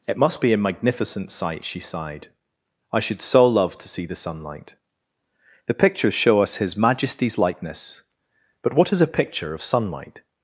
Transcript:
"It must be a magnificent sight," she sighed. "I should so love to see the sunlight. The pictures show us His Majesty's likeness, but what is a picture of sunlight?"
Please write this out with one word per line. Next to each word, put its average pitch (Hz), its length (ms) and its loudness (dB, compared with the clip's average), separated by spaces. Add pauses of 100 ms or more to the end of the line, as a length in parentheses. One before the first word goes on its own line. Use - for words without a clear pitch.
"It 117 100 -4
must 143 240 0
be 117 140 4
a 104 40 2
magnificent 101 720 -2
sight," 82 340 -4
she - 160 -8
sighed. 78 480 -8 (640)
"I 113 80 0
should 101 220 -4
so 127 240 6
love 101 340 2
to - 80 -10
see 87 180 -4
the 87 100 -8
sunlight. 78 600 -6 (920)
The - 80 -2
pictures 190 400 2
show 107 280 4
us 95 140 2
His 95 200 -2
Majesty's 123 640 0
likeness, 87 680 -2 (580)
but - 120 -2
what 147 180 4
is 180 100 2
a 151 60 4
picture 82 460 -4
of 80 80 -10
sunlight?" 95 600 -4 (220)